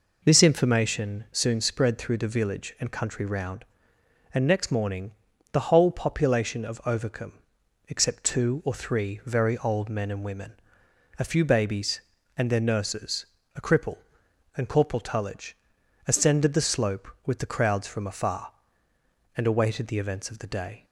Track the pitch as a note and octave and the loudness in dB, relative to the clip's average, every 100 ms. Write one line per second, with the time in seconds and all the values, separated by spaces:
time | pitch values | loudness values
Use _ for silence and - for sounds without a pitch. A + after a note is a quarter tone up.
0 | _ _ - D#3 E3+ C3+ B2+ A#2 A2 - | _ _ 6 8 8 6 2 4 2 -2
1 | G#2 G2+ - - B2+ A2+ - - B2+ G#2+ | -6 -8 -8 -2 0 0 -2 2 0 0
2 | - A2+ A2+ A#2 G#2 G2 - - A#2+ - | -4 -2 -2 -2 -2 -4 -10 -10 -10 -6
3 | A2 - G2+ G2+ F#2 G2 - _ _ _ | -6 -4 -4 -4 -4 -10 -16 _ _ _
4 | _ _ _ C3 C3+ F#3+ - B2 G#2 F#2 | _ _ _ 0 2 2 2 -2 0 -4
5 | G2 - _ _ _ C#3 - E3 F3 F3+ | -10 -16 _ _ _ -2 6 6 6 2
6 | - - C#3+ A#2+ A2 A#2+ A2 A2+ - A#2 | -6 0 2 2 0 -6 -8 -6 -4 -4
7 | A2+ - G#2+ - _ _ _ _ _ C3+ | -4 -10 -14 -16 _ _ _ _ _ -2
8 | - - - C3+ A#2+ C3+ D3 - - A#2+ | -2 0 -2 0 0 0 -4 -6 -2 -2
9 | G2+ G#2 A#2 A#2 A2+ A#2 A#2 G#2+ G#2+ G#2+ | -2 -6 -2 0 2 0 -2 -2 -2 -4
10 | G2+ G2+ G2+ G2 G2 - _ _ _ _ | -4 -6 -8 -10 -12 -18 _ _ _ _
11 | _ - - E3 D3+ A#2 G#2+ G#2 G2+ - | _ -8 -2 0 4 2 2 -2 -4 -8
12 | _ _ _ - B2 A#2 A2+ A2 G2+ G#2+ | _ _ _ -4 0 2 2 0 -2 -8
13 | - - - _ _ - - D#3 - - | -8 -10 -10 _ _ -12 2 2 2 -12
14 | _ _ _ _ _ - B2 D3+ D3 - | _ _ _ _ _ -8 2 2 2 -2
15 | - A2+ G2+ - - - _ _ _ _ | -4 -4 -4 -10 -18 -20 _ _ _ _
16 | - D3 D#3 D3 D3 D3+ - - G#2+ G2 | -4 2 4 4 4 2 0 0 -2 -2
17 | - - - B2 - - A2+ G2+ - - | -10 -10 -6 -4 -4 0 2 2 -2 -8
18 | G2+ - G#2+ F#2 - _ _ _ _ _ | -8 -4 -4 -4 -10 _ _ _ _ _
19 | _ _ _ - A2+ A2 A2+ A2 A2+ G#2 | _ _ _ -2 0 2 2 0 -4 -4
20 | G2+ F#2+ - A2 - G2+ F2+ G#2 _ | -2 -6 -8 -12 -8 -6 -8 -12 _